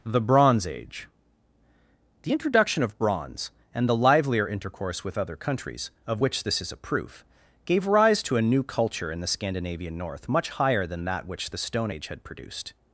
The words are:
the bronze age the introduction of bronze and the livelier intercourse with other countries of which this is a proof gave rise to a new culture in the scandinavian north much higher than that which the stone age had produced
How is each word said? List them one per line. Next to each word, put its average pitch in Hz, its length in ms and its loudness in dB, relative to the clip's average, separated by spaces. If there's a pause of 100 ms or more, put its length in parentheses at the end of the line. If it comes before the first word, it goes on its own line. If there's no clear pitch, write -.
the 117 160 0
bronze 123 460 6
age 62 420 -10 (1160)
the 196 100 0
introduction 240 520 2
of 104 140 -4
bronze 78 540 -2 (220)
and 120 140 2
the 120 80 4
livelier 127 520 4
intercourse 95 560 -6
with 95 140 -6
other 82 180 -4
countries 120 560 -6 (160)
of 113 140 -2
which 131 240 0
this - 180 -2
is 85 100 -10
a - 40 -10
proof - 500 -6 (400)
gave 185 220 0
rise 214 340 4
to - 140 -2
a 113 60 4
new 123 200 4
culture 113 500 -2
in 85 100 -6
the 87 60 -4
scandinavian 87 680 -6
north 82 300 -10
much 156 220 0
higher 123 360 2
than 85 200 -6
that 92 200 -4
which 90 240 -8
the 92 80 -10
stone 113 320 -4
age 82 220 -8
had - 160 -12
produced - 480 -14 (200)